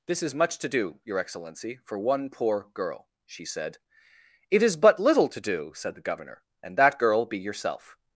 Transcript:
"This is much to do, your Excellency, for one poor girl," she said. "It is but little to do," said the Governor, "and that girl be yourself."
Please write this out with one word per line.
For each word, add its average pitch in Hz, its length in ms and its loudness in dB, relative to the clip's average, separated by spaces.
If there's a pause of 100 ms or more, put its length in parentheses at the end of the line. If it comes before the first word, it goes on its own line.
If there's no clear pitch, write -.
"This 175 160 -4
is 147 120 -4
much 165 240 0
to 147 100 -6
do, 107 360 -2
your 98 140 -4
Excellency, 90 680 -10
for 107 140 -8
one 135 300 -2
poor 107 440 -2
girl," 87 360 -8 (160)
she - 200 -16
said. 80 320 -8 (720)
"It 208 140 4
is 214 120 4
but 175 240 8
little 233 300 4
to - 100 -10
do," 85 360 -4
said - 200 -8
the 87 60 -18
Governor, 78 420 -8 (180)
"and 92 160 -8
that 139 220 6
girl 113 260 4
be 107 120 -6
yourself." 92 600 -8 (180)